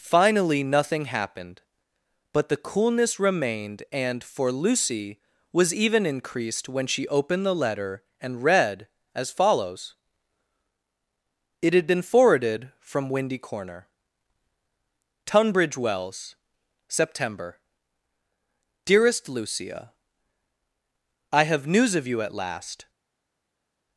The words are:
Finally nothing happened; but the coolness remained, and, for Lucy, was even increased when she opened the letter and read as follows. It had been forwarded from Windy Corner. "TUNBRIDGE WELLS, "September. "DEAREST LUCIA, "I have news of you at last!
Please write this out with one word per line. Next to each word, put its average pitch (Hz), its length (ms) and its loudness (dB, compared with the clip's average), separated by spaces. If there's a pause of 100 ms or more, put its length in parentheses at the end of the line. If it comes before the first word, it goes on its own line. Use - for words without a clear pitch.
Finally 175 600 4
nothing 147 420 0
happened; 95 560 -8 (720)
but 151 160 0
the 147 80 0
coolness 233 640 0
remained, 117 720 -2
and, 127 320 -4
for 127 280 -2
Lucy, 127 720 -2 (320)
was 175 220 2
even 214 320 2
increased 123 600 -6
when 131 200 -4
she - 200 -4
opened 147 380 0
the 190 80 0
letter 101 500 -4 (180)
and 127 220 -8
read 123 440 2 (260)
as 127 160 -6
follows. 123 680 -2 (1600)
It 165 120 2
had 180 120 4
been 175 160 2
forwarded 131 760 4
from 139 300 -6
Windy 131 300 -4
Corner. 92 500 -12 (1400)
"TUNBRIDGE 185 520 4
WELLS, 98 600 -4 (500)
"September. 104 720 -4 (1300)
"DEAREST 226 420 4
LUCIA, 104 640 -8 (1400)
"I 151 100 4
have 151 240 0
news 202 280 4
of 139 120 -2
you 120 140 -2
at 107 120 -6
last! 90 520 -8 (1120)